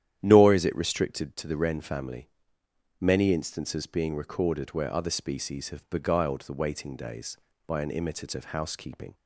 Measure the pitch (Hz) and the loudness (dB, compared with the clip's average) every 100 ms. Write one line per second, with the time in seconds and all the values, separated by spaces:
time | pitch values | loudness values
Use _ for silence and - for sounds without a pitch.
0 | _ _ 101 104 101 98 82 - 85 - | _ _ 10 10 12 6 2 -2 -4 -2
1 | - - 73 - 78 76 82 78 - 71 | -2 -2 -8 -8 -6 -2 0 -2 -6 -8
2 | 65 62 - _ _ _ _ _ _ _ | -8 -12 -16 _ _ _ _ _ _ _
3 | 90 95 98 85 - - 73 78 - 87 | 2 4 4 2 -2 -8 -6 -6 -4 -4
4 | 80 73 73 - 87 73 67 80 69 80 | -2 -4 -6 -2 0 -2 -4 -6 -4 -4
5 | 85 - - 69 - 69 - 71 _ 85 | -4 -6 -6 -8 -8 -10 -10 -14 _ -4
6 | 71 87 78 67 - 69 76 76 71 64 | 0 0 0 -4 -10 -4 -4 -4 -10 -10
7 | 58 57 - - _ _ - 80 73 80 | -10 -10 -14 -16 _ _ -8 -6 -4 -4
8 | 85 78 - 65 - 78 78 - - - | -6 -8 -10 -10 -6 -6 -6 -8 -14 -14
9 | - - | -16 -16